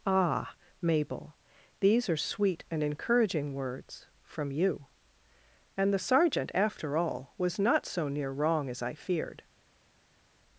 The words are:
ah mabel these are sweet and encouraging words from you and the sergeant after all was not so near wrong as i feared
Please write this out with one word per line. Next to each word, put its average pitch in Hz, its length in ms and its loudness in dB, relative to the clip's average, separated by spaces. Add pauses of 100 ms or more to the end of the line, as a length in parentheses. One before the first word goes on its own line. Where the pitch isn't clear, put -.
ah 175 500 2 (260)
mabel 151 540 0 (440)
these 220 300 4
are 160 80 2
sweet - 540 -2
and 156 100 0
encouraging 147 720 0
words 135 540 -8 (160)
from 143 280 -6
you 147 360 0 (880)
and 196 160 2
the 190 60 0
sergeant 262 540 2
after 170 440 0
all 143 400 -2
was 180 220 0
not 240 260 2
so 160 220 -4
near 143 240 -4
wrong 147 380 0
as 123 120 -6
i 123 120 -4
feared - 500 -4 (1160)